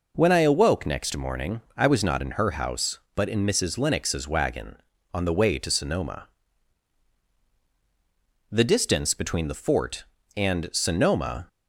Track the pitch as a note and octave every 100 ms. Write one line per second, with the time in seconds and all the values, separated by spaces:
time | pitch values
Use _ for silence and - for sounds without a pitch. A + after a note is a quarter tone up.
0 | _ - E3 F3+ D#3 C#3+ A3 B2 D2+ C2+
1 | - C#2+ C2 C2 D2 A2+ _ - C3+ B2+
2 | G2 C2 C2+ - G#2 D#2+ B1+ B1 - -
3 | _ - G2+ G#2+ G2+ G2 F2 - D3 A2
4 | - C#2 C#2+ D#2 C2 B1 G#1 - _ _
5 | _ F2+ F2 E2+ A2 C#2+ - - C#2 E2+
6 | D#2+ G1+ - _ _ _ _ _ _ _
7 | _ _ _ _ _ _ _ _ _ _
8 | _ _ _ _ _ G#2+ A#2 A#3 - D#2+
9 | C#2+ - E2 F2 D#2 C#2+ - B2+ B1+ -
10 | - _ _ - G2+ F2 E2 - - E2+
11 | D#3+ E3 B1+ A#1 - _